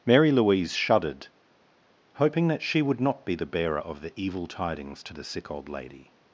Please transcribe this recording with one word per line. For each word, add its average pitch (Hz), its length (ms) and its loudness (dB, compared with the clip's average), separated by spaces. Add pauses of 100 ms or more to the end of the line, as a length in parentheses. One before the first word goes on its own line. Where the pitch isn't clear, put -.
Mary 143 280 6
Louise 101 420 4
shuddered, 85 540 0 (880)
hoping 156 320 2
that 156 160 -2
she - 180 0
would 139 180 0
not 135 260 -2
be 92 100 -2
the 82 100 -6
bearer 80 340 -2
of 76 220 -10
the 80 180 -12
evil 92 300 -6
tidings 73 560 -8
to - 80 -16
the 73 120 -14
sick - 260 -12
old 73 180 -10
lady. 67 460 -14 (200)